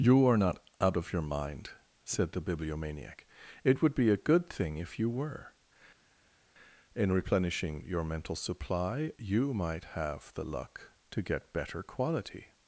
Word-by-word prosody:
"You 130 +2 +9
are 125 -3 +7
not 95 -4 +2
out 95 -1 +4
of 85 - -3
your 85 - +1
mind," 75 -2 -5 0.4
said - - +1
the - - -3
Bibliomaniac. 75 -3 -5 0.4
"It 130 +3 +5
would 155 -3 +6
be 125 -5 +5
a 105 -2 +3
good 175 +3 +5
thing 80 -6 -3
if 85 +1 -8
you 115 +1 +1
were. 140 +4 -5 1.4
In 95 -2 +3
replenishing 90 -4 +1
your 90 -3 -2
mental 80 0 -4
supply 95 - -2
you 115 +5 +1
might 85 -6 -3
have 75 -2 -5
the - - -4
luck - - -9 0.2
to - - -2
get - - -3
better - - -4
quality." - - -3
90 Hz, 155 wpm, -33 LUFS, 80-120 Hz, 1.4 s, You